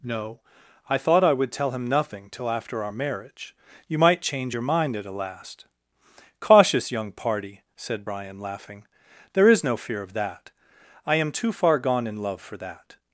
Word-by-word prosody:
'No; 115 -2 -7 0.5
I - - +2
thought 175 +3 +4
I 180 - +6
would 135 -2 -1
tell 140 +1 -2
him 125 -1 -6
nothing 120 -8 -2
till 120 +1 -7
after 115 -1 -5
our 105 - -6
marriage. 135 +5 -8 0.3
You 155 - -3
might 170 +2 +6
change 130 -6 -3
your 120 - -4
mind 150 -2 0
at 105 -1 -7
a 95 - -11
last.' 95 -1 -10 0.7
'Cautious 205 -10 +7
young 110 -4 -5
party,' 100 -3 -5
said 110 -4 -7
Brian, 100 -1 -9
laughing. 100 +1 -11 0.5
'There 195 +3 +7
is 230 -6 +7
no 120 -5 -1
fear 105 -3 -7
of 95 -1 -15
that. 105 -2 -6 0.6
I 155 - +3
am 155 -1 0
too 225 +7 -2
far 165 -6 +3
gone 125 -2 -1
in 105 -1 -8
love 100 -3 -6
for - - -14
that. - - -14
120 Hz, 185 wpm, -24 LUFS, 105-145 Hz, 0.7 s, Cautious